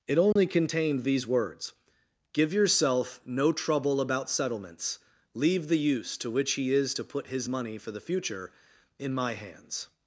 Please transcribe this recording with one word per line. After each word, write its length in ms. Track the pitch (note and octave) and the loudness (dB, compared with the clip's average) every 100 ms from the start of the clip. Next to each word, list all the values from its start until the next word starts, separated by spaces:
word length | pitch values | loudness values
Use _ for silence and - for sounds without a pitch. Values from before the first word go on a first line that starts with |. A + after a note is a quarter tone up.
| - | 2
It 100 | D3 | 4
only 300 | G3+ G#3 F#3 | 6 4 4
contained 560 | E3+ D#3+ D#3+ D#3 C#3 | 2 2 0 0 0
these 240 | B2+ C3+ G#2+ | 2 0 2
words: 460 | B2 G2 D#2+ - _ _ _ _ _ _ | 0 0 -6 -14 _ _ _ _ _ _
"Give 180 | - D#3 | 0 2
yourself 720 | G3 G3+ - C#3+ B2+ A#2 - | 4 4 4 4 2 0 -8
no 300 | C3 B2+ D3 | -6 2 2
trouble 480 | D#3+ - D3+ C#3 C#3 | 2 0 0 2 0
about 300 | C3 C3 C#3 | 0 -2 -2
settlements. 680 | - C3 A2+ F#2 E2 - - _ _ _ | -2 -2 -4 -8 -10 -10 -10 _ _ _
Leave 320 | A2+ D3+ F#3 D3+ | 0 2 2 0
the 100 | D#3+ | 2
use 400 | D3 B2+ - - | 2 0 -4 -8
to 140 | A#2+ | -2
which 220 | A#2+ C#3 | -2 0
he 200 | - C3 | -2 2
is 220 | C#3 C3 | 2 0
to 100 | - | -4
put 240 | A2+ C#3+ - | -6 -8 -6
his 220 | C3 A#2+ | -6 -4
money 320 | C3 A#2 A2 | -4 -6 -8
for 120 | - | -8
the 80 | G#2 | -10
future 540 | - F#3 - G2 F#2 _ _ _ _ _ | -4 -4 -2 -8 -10 _ _ _ _ _
in 120 | C3+ | -6
my 220 | C3 B2 | -2 -2
hands." 540 | G#2 G2+ D#2 - - - _ | -4 -12 -16 -12 -12 -12 _